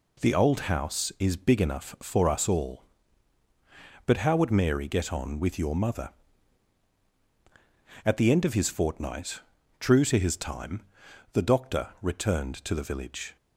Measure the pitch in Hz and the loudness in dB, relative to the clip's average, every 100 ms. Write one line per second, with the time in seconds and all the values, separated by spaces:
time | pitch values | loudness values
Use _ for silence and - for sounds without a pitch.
0 | _ _ 120 90 127 139 - 78 71 - | _ _ 0 4 2 2 -2 -2 -2 -6
1 | - - 95 87 - 117 80 69 - - | -8 -2 -2 0 2 2 2 -2 -12 -16
2 | - 104 82 76 - 87 65 64 _ _ | -4 2 2 2 0 -2 -2 -10 _ _
3 | _ _ _ _ _ _ _ - - - | _ _ _ _ _ _ _ -20 -20 -10
4 | - 120 123 165 160 104 85 71 71 90 | 0 2 2 2 4 4 2 0 -2 -2
5 | - 76 67 73 87 - 76 80 113 - | -2 -6 -6 -2 -2 0 -2 0 -2 -4
6 | - _ _ _ _ _ _ _ _ _ | -10 _ _ _ _ _ _ _ _ _
7 | _ _ _ _ _ _ _ _ _ - | _ _ _ _ _ _ _ _ _ -4
8 | 107 107 113 160 170 110 85 - 78 - | -2 4 4 4 2 0 -2 0 -2 -2
9 | 71 65 87 - _ _ _ _ - 131 | -8 -8 -12 -14 _ _ _ _ 4 4
10 | 143 120 92 - - 65 60 104 - _ | 6 2 0 -2 -8 -10 -10 -12 -14 _
11 | - - _ 113 90 127 - 76 - - | -20 -20 _ -2 2 2 2 -4 -4 -6
12 | 92 - 110 82 67 - - 80 - 69 | -6 -2 -2 0 -2 -10 -6 -6 -4 -8
13 | 64 - - _ _ | -8 -12 -14 _ _